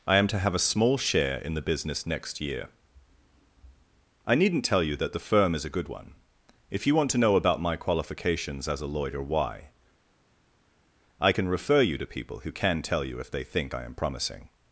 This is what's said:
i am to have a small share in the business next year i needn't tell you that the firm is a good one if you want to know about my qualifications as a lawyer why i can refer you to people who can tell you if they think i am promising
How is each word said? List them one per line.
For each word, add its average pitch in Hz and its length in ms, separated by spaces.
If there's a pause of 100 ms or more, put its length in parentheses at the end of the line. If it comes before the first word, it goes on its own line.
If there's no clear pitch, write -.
i 95 100
am 101 100
to 98 120
have 95 160
a - 140
small 120 280
share 69 420
in 80 140
the 78 80
business 76 460
next - 340
year 65 280 (1600)
i - 100
needn't 170 300
tell 95 160
you 76 140
that 78 180
the 82 60
firm 98 340
is 73 120
a 73 100
good 82 140
one - 260 (580)
if 98 160
you 143 80
want 147 160
to 120 60
know 113 180
about 87 260
my 85 140
qualifications 78 920
as 71 140
a 73 120
lawyer 71 280
why 69 500 (1500)
i 98 120
can 95 180
refer 135 340
you 80 160
to 67 80
people - 340
who 78 120
can 85 300
tell 76 220
you 64 160
if 65 100
they 67 140
think 69 320
i 62 100
am 62 120
promising - 580 (180)